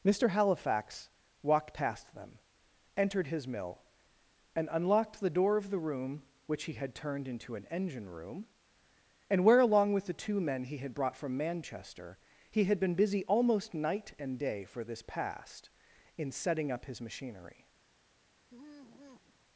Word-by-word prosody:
Mister 200 +4 +5
Halifax 185 - +1 0.3
walked 150 +1 +3
past - - -4
them, - - -16 0.6
entered 195 -4 +2
his 145 -3 -4
mill, 90 -8 -7 0.7
and 160 -1 -1
unlocked 210 +6 +3
the 190 -4 +1
door 195 +4 +4
of 200 -1 -3
the 195 - 0
room 140 -2 -4 0.2
which 150 -1 -2
he 160 - -5
had 135 -5 -7
turned 140 -1 -5
into 120 -2 -7
an - - -12
engine 165 - -4
room, 90 - -11 0.8
and 190 -2 +4
where, 235 +3 +11
along 210 -4 +7
with 200 0 +1
the 175 - -2
two 205 +4 -2
men 135 -8 -1
he 140 +4 -7
had 135 -2 -8
brought 130 -2 -1
from 130 -1 -5
Manchester, 165 +3 -6 0.3
he 215 -2 +4
had 205 0 +3
been 185 -2 +1
busy 200 0 +3
almost 220 -2 +3
night 165 +8 -2
and 130 -3 -5
day 105 -9 -3
for 115 +4 -8
this 115 0 -9
past - - -7 0.5
in 150 -4 -4
setting 155 -2 -1
up 125 -1 -5
his 125 -4 -10
machinery. 115 -6 -11
160 Hz, 155 wpm, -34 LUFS, 130-200 Hz, 0.8 s, where